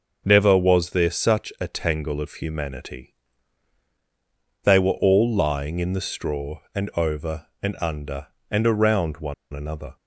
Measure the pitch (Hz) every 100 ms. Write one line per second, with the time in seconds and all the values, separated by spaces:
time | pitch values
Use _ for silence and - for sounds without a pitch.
0 | _ _ 95 104 101 95 90 90 85 92
1 | 85 - - 107 - - 90 - 87 78
2 | 73 73 76 - 80 78 71 65 - 64
3 | 62 _ _ _ _ _ _ _ _ _
4 | _ _ _ _ _ _ - 98 92 -
5 | 98 95 120 107 76 71 71 85 87 95
6 | - - 80 71 71 76 _ 101 101 -
7 | 82 76 80 78 _ _ 101 - 85 76
8 | 71 69 - _ _ 107 113 107 107 107
9 | 82 76 76 71 _ 73 73 78 71 -